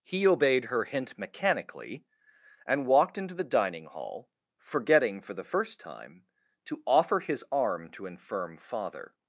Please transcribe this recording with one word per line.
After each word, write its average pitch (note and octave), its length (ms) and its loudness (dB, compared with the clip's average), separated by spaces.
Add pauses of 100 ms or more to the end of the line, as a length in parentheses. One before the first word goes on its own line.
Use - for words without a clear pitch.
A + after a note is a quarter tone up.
He G3 240 2
obeyed C3 380 6
her A#2 200 0
hint C3 320 -6
mechanically, G#2 880 -4 (600)
and C3+ 220 0
walked C#3+ 300 4
into F#3 160 -6
the F3 100 -6
dining F#2+ 420 0
hall, D2 440 -10 (280)
forgetting B2+ 640 2
for - 120 -12
the F2+ 100 -8
first - 380 -4
time C#2 440 -16 (420)
to D3+ 200 -8
offer D#3 340 4
his C#3+ 300 -4
arm G2 400 -2
to G2 160 -12
infirm F2+ 500 -8
father. F2+ 580 -8 (140)